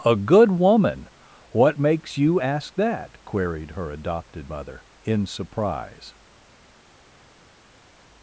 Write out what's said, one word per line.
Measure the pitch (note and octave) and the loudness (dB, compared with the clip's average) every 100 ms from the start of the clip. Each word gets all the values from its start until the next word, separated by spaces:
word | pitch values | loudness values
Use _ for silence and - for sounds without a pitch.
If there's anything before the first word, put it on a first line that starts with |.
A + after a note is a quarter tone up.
"A | A#2+ | 2
good | A2+ G2+ F#3+ A3+ | 2 6 6 6
woman! | F3 F#3 A3+ C#3 C2 - _ - - - | 4 4 4 2 -2 -16 _ -20 -20 -6
What | A2 C3+ C#3 | 2 2 4
makes | D3 D#3+ - C#3+ | 0 0 -4 0
you | D3 F3 | 0 2
ask | B2+ D3 - | -2 -4 -6
that?" | - A3 D3+ - - | -4 -4 -4 -10 -18
queried | - G2 F2+ D#2+ D#2 | -6 -4 -2 -4 -10
her | D2 E2 | -10 -10
adopted | D2+ D#2+ E2+ - E2 C#2+ | -8 -6 -6 -8 -16 -12
mother, | D2+ C#2 C2+ _ _ | -12 -12 -16 _ _
in | - A2 | -2 -2
surprise. | G2 - F2+ - G2+ C#2+ A1 - - - _ _ _ _ _ _ _ _ _ _ _ _ _ _ _ _ _ _ _ _ | -2 -8 -8 -4 -4 -4 -10 -18 -20 -20 _ _ _ _ _ _ _ _ _ _ _ _ _ _ _ _ _ _ _ _